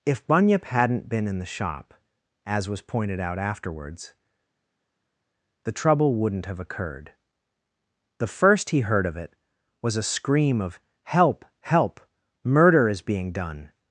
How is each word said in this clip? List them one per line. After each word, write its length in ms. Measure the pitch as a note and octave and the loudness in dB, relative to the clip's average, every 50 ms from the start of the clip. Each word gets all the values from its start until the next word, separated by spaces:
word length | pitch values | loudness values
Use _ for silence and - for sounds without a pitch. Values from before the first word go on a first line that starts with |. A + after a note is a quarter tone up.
| _ | _
If 200 | D3 C#3 - _ | -2 -2 -2 _
Bunyip 400 | - D3+ F3 G3+ G#3 G#3 F#3 - | 2 4 4 6 4 2 2 -2
hadn't 440 | - A#2+ A#2+ B2 A#2+ B2 A2+ - - | -2 2 2 2 2 2 -4 -4 -4
been 180 | A2+ A2 G#2+ | -4 -2 -2
in 100 | G#2 G2 F#2 | -2 -4 -6
the 60 | F2+ | -6
shop, 480 | - - - G#2+ F2 D2+ C#2+ - _ - _ _ _ _ _ _ _ _ _ _ | -8 -6 -6 -4 -4 -4 -8 -12 _ -20 _ _ _ _ _ _ _ _ _ _
as 220 | G2+ G#2 G#2 G2 | -4 -2 -2 -2
was 140 | G2+ G#2 G2 | -4 -8 -8
pointed 380 | _ - - A#2 G#2+ G2+ F#2+ F#2 | _ -6 -4 -4 -4 -2 -4 -4
out 180 | F#2 F2 F2 | -4 -4 -4
afterwards, 760 | F#2+ G2 G#2 G#2 - - F#2 D#2+ D2+ C#2+ D2+ E2+ - - - _ _ _ _ _ _ _ _ _ _ _ _ _ _ _ _ _ _ _ _ _ _ _ _ _ _ _ _ _ _ _ | -4 -4 -4 -6 -6 -8 -10 -10 -10 -12 -12 -14 -14 -18 -20 _ _ _ _ _ _ _ _ _ _ _ _ _ _ _ _ _ _ _ _ _ _ _ _ _ _ _ _ _ _ _
the 80 | A2+ A2 | -8 -8
trouble 420 | - - D#3+ D3+ D3 D3+ C#3+ B2 | 0 2 2 4 4 2 2 2
wouldn't 300 | A2 A2 G#2+ G2 F#2+ F2+ | 2 0 0 -2 -4 -6
have 160 | F#2+ F#2+ F2 | -8 -8 -10
occurred. 500 | F2+ _ - - F#2+ D#2+ C#2 C2+ D2+ - _ _ _ _ _ _ _ _ _ _ _ _ _ _ _ _ _ _ _ _ _ _ | -10 _ -8 -8 -8 -8 -8 -12 -16 -20 _ _ _ _ _ _ _ _ _ _ _ _ _ _ _ _ _ _ _ _ _ _
The 80 | A#2+ | -8
first 420 | A2 - - - G3 G#3+ G3+ - - | -8 -2 2 4 4 4 4 0 -2
he 120 | - D3 | -2 0
heard 240 | A#2 G2 A2+ G2+ F#2 | 0 2 0 0 0
of 120 | F2 D#2 | -2 -4
it 160 | E2+ E2 - _ _ _ _ _ _ _ _ _ _ | -8 -12 -14 _ _ _ _ _ _ _ _ _ _
was 160 | - A#2+ G#2+ | -4 -2 -2
a 60 | A2 G#2 | -2 -4
scream 580 | - - - - - C#3 D3+ D3+ C#3+ B2+ A2 | -4 -6 -6 -2 0 2 2 2 2 0 0
of 180 | G2 F2 - - _ _ _ _ _ | -2 -4 -8 -14 _ _ _ _ _
'Help, 420 | - - F3 F3+ D3 G#2+ _ - _ _ _ | -2 2 4 4 2 2 _ -12 _ _ _
help, 420 | _ - D#3 E3+ C3 F#2 _ - _ _ _ _ _ _ _ _ _ | _ 0 2 2 2 0 _ -14 _ _ _ _ _ _ _ _ _
murder 440 | B2 C3+ D3+ E3+ F3+ E3 D3+ A#2+ | 2 4 6 6 8 8 6 4
is 140 | G#2+ G#2 F#2 | 4 0 -2
being 320 | _ - G#2+ F#2+ F2+ F#2 E2+ | _ -4 -4 -4 -4 -6 -6
done!' 380 | G2 F2+ E2 D#2 D2 C#2+ D2 _ _ _ _ | -6 -6 -6 -8 -12 -14 -18 _ _ _ _